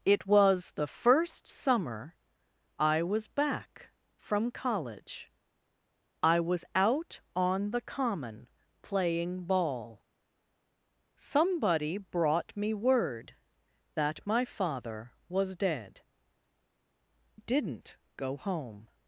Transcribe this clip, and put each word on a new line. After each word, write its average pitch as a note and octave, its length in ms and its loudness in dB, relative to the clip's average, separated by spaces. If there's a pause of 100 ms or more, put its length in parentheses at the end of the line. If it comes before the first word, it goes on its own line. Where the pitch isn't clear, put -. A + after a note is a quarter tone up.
It G3 220 2
was G3 460 4
the D3 160 -4
first - 580 2
Summer D#3 680 -2 (640)
I D#3 240 2
was G#3 240 -2
back - 640 -4 (260)
from G#3+ 320 0
College. F3 800 -6 (920)
I E3 160 6
was E3+ 340 0
out A#3 480 0 (140)
on F#3+ 340 0
the A#3+ 120 -2
Common C#3 680 -4 (320)
playing F3+ 600 -2
ball. C#3+ 600 -2 (1120)
Somebody G#3 840 0
brought E3 580 0
me G#3 160 -2
word G3+ 600 -2 (580)
that D3+ 320 -2
my A3+ 180 0
Father B2 720 -4 (160)
was F#3+ 260 0
dead. D3+ 460 -4 (1300)
didn't G#3 640 -4 (180)
go C3+ 200 -4
home. B2+ 520 -6 (180)